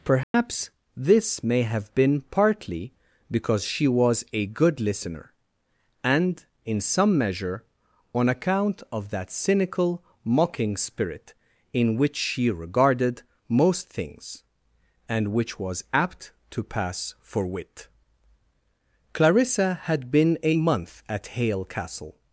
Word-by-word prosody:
Perhaps 140 - +1 0.2
this 210 - +3
may 120 +2 +2
have 110 -2 -3
been 135 +2 +4
partly 165 - +1 0.4
because 115 -3 0
she 145 +7 +1
was 125 -2 +3
a 105 -2 0
good 150 - +2
listener; 100 -7 -4 0.7
and, 165 +7 +2 0.2
in 110 -2 -2
some 190 - +4
measure, 95 -5 -3 0.5
on 120 0 +3
account 190 +10 0
of 105 -3 -7
that 95 -3 -5
cynical, 180 -3 0 0.2
mocking 120 -4 +1
spirit 100 +1 -5 0.4
in 115 -2 +2
which 145 +2 +2
she 125 -4 0
regarded 125 +7 +2 0.3
most 160 +10 +3
things, - - -10 0.6
and 110 -2 -1
which 115 +2 -2
was 95 -3 -5
apt - - 0 0.2
to - - -5
pass 90 -1 -5
for 100 - -3
wit. 90 +1 -9 1.3
Clarissa 190 +2 +4
had 155 -7 -2
been 155 +3 +4
a 160 +1 +3
month 160 - -1
at 105 -2 -6
Hale 110 -6 -2
Castle - - -9
125 Hz, 120 wpm, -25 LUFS, 105-165 Hz, 1.3 s, been